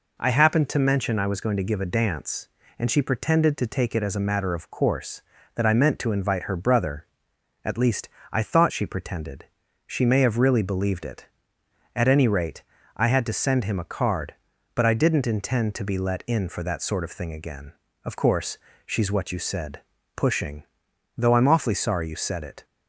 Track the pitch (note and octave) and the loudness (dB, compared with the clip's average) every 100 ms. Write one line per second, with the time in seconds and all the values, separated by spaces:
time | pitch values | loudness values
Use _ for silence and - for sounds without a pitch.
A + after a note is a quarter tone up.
0 | _ _ B2+ A#2+ D#3 D#3+ C#3+ D3 C3+ C3+ | _ _ 0 4 4 4 0 2 2 2
1 | - A2 G2+ G2+ A2 G2+ F#2+ G2+ F#2 A2 | 0 0 0 0 0 -2 0 -2 0 0
2 | A2+ D#2 - - - _ _ - B2 D3+ | 0 -2 -6 -10 -12 _ _ -4 0 0
3 | - B2+ - D#3+ D#3 C#3+ A#2+ - B2 A2+ | 0 -4 2 4 2 2 -4 0 0 0
4 | G2+ F#2+ G2+ G2+ F#2+ F2 - - C3 C#2+ | -2 -2 0 0 0 -4 -6 -2 0 0
5 | - - _ _ _ - A2 A2 D3 - | -8 -16 _ _ _ -2 2 4 2 2
6 | A#2+ G2+ F#2+ F#2+ - F2+ B2 B2 E2+ D2 | -2 -2 0 -2 -2 -2 2 2 2 -6
7 | _ _ _ _ _ _ - F#2 B2 - | _ _ _ _ _ _ -8 0 0 0
8 | - _ - G#2+ G#2+ E3 E3+ - - G2 | -8 _ -6 -4 0 2 2 0 -4 -6
9 | - E2+ D2+ C2+ - _ _ _ _ - | -6 -8 -8 -12 -18 _ _ _ _ 0
10 | A#2+ C3+ B2+ A2 C3 B2 G2 F#2 G2+ F2+ | 2 4 4 4 4 4 0 0 0 -2
11 | C#2 - - _ _ _ _ _ _ A#2 | -6 -12 -20 _ _ _ _ _ _ 0
12 | A#2+ C#3+ B2 G2+ E2 - _ _ _ - | 4 6 4 2 -2 -8 _ _ _ -2
13 | A#2 C3 A#2 G#2+ - C3 G#2 F#2+ E2 - | 2 2 0 -2 0 0 0 -4 -6 -2
14 | A#2+ F2+ D2 - _ _ _ - A2+ A2+ | -2 0 -4 -14 _ _ _ 0 2 4
15 | D#3+ D#3 B2 G#2+ - B2+ A2 - G2+ F#2+ | 4 2 0 -2 0 0 0 -2 -4 -2
16 | F#2+ F#2 - A#2 F2+ - F2 E2 - G2 | -2 -4 -2 -2 -2 -4 -6 -6 -4 -4
17 | E2 - E2+ D#2 D#2+ C#2 C#2+ _ _ _ | -4 -6 -8 -6 -10 -10 -14 _ _ _
18 | - - B2+ F2 - - _ _ - - | -12 0 2 2 -2 -12 _ _ -8 -2
19 | G2 G2+ - F2+ - F#2 D2+ - _ _ | 0 -2 -2 -6 -4 -6 -6 -12 _ _
20 | _ - C3+ - D#2 D2 - _ _ _ | _ -2 -2 0 -6 -8 -16 _ _ _
21 | _ - A#2+ A#2+ C3 D#3+ B2 G2+ - F#2 | _ 0 2 4 4 2 2 -2 -2 -2
22 | E2 D#2 - F2 D2 - _ _ | -2 -6 -6 -6 -8 -16 _ _